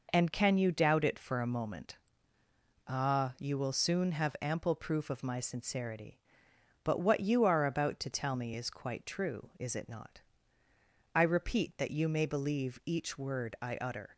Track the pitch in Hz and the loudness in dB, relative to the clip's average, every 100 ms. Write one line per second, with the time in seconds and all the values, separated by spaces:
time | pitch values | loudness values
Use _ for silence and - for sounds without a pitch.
0 | - 175 175 - 208 190 190 170 156 156 | 2 4 4 4 4 6 4 4 4 6
1 | 147 - - 123 120 120 110 85 - - | 2 0 -4 -2 0 -2 -4 -8 -12 -20
2 | _ _ _ _ _ _ _ _ - 131 | _ _ _ _ _ _ _ _ -8 -2
3 | 135 139 131 - 139 139 135 135 - 175 | 0 2 0 -4 -4 -2 -2 0 0 2
4 | 185 151 151 - 147 160 175 156 - 156 | 0 0 -2 -2 -4 -2 0 -2 0 -2
5 | - 131 131 123 - 123 - 131 120 110 | -2 -4 -4 -4 -6 -8 -6 -6 -6 -10
6 | 110 - _ _ _ _ _ _ - - | -14 -18 _ _ _ _ _ _ -2 2
7 | 180 - 196 240 214 160 143 131 147 - | 2 2 4 4 6 4 2 2 -2 -2
8 | - - 143 127 120 113 120 - 131 117 | -8 -4 -2 -2 -4 -6 -8 -8 -8 -8
9 | - - 190 107 - - 123 117 - 113 | -8 -4 -4 -4 -12 -10 -6 -6 -6 -14
10 | - - _ _ _ _ _ _ _ _ | -14 -20 _ _ _ _ _ _ _ _
11 | _ 165 165 175 - 233 - - 139 147 | _ 4 6 4 2 0 0 -2 -4 0
12 | 160 156 151 147 143 147 131 123 - 165 | 0 0 0 0 -2 -2 -2 -6 -4 -4
13 | - - 135 131 113 - 123 120 127 110 | -4 -8 -4 -4 -4 -6 -6 -6 -6 -8
14 | 98 | -12